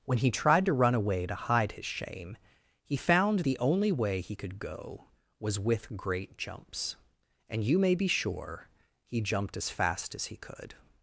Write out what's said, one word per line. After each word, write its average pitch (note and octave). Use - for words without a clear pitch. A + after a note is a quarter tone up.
When B2+
he A#2+
tried E3
to F#3+
run B2
away G2+
to F#2
hide A2+
his -
shame, -
he C#3
found F#3+
the C3
only F#3+
way G2+
he G#2
could F#2+
go -
was G#2
with A2
great F#2+
jumps, -
and G#2+
you C#3
may F#3
be F#3
sure E2
he A#2
jumped G2+
as -
fast -
as -
he -
could. -